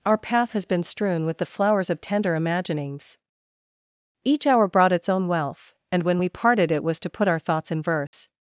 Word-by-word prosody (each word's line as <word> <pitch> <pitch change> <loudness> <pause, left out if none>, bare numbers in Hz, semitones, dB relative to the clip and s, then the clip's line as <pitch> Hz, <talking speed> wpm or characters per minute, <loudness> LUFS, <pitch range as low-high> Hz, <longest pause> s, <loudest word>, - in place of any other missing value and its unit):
Our 215 +2 +3
path 240 +2 0
has 205 -4 -3
been 180 -2 0
strewn 175 -2 -2
with 165 - -4
the - - -2
flowers 200 -3 +1
of 165 - -4
tender 205 -3 0
imaginings. 160 -4 -4 1.0
Each 290 +2 +1
hour 235 -6 +6
brought 185 0 +5
its 175 +2 -1
own 190 -1 +1
wealth, 160 -5 -4 0.2
and 180 -1 +1
when 180 +1 +1
we 180 0 0
parted, 205 -4 +2
it 150 -2 0
was 165 0 -1
to 180 - -4
put 205 +5 -1
our 165 -3 +2
thoughts 160 0 -3
in 160 -1 -3
verse. 150 -3 -3
180 Hz, 205 wpm, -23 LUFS, 165-205 Hz, 1.0 s, hour